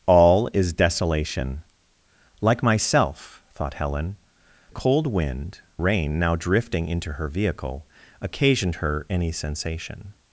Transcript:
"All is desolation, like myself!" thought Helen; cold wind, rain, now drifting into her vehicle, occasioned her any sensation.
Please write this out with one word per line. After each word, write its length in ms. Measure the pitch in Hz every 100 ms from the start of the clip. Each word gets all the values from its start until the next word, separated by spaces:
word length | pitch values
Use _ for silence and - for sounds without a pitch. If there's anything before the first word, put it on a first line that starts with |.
| -
"All 420 | 90 85 92 117
is 220 | 101 90
desolation, 880 | 82 85 - 85 78 78 - 65 67 - _ _ _ _ _ _ _
like 220 | 107 120
myself!" 800 | 120 107 - 151 78 67 - - _
thought 220 | - 73
Helen; 420 | - 73 71 85 101 _ _ _ _ _
cold 360 | - 127 143 156
wind, 560 | 98 76 65 71 - _ -
rain, 420 | 90 104 76 78
now 180 | 85 82
drifting 520 | 87 101 - 87 82
into 240 | 85 82
her 160 | 71 78
vehicle, 580 | 80 104 - 67 67 - - - _
occasioned 540 | - - 139 131 92 78
her 300 | 78 73 -
any 200 | 92 85
sensation. 840 | 78 76 76 85 82 - - 98 - _